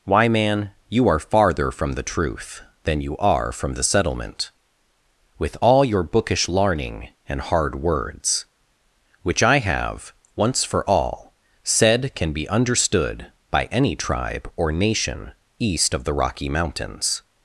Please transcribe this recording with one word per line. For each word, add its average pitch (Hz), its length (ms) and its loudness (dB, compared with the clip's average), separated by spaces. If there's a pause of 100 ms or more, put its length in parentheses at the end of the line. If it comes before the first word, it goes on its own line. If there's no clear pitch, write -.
Why, 104 220 4
man, 107 440 2 (180)
you 117 180 2
are 80 120 4
farther 82 520 2
from 71 220 -4
the 65 100 -6
truth - 600 -6 (200)
than 76 180 -2
you 71 160 -6
are 65 340 2
from 67 240 -6
the 64 80 -4
settlement, 62 680 -2 (880)
with - 220 -4
all 131 240 6
your 104 200 2
bookish 90 440 0
larning 78 640 -2 (180)
and 69 140 -4
hard 73 340 0
words; 67 680 -2 (800)
which 87 200 2
I 131 160 6
have, 60 540 -4 (220)
once 110 280 0
for - 260 -2
all, 73 460 0 (300)
said 117 500 2
can 82 180 -2
be 76 160 -4
understood 95 800 0 (220)
by 67 220 0
any 110 240 0
tribe 60 600 -6
or 80 160 0
nation 87 600 -2 (260)
east 98 360 0
of 69 100 -6
the 76 100 -2
Rocky 69 360 -2
Mountains. 69 720 -4 (220)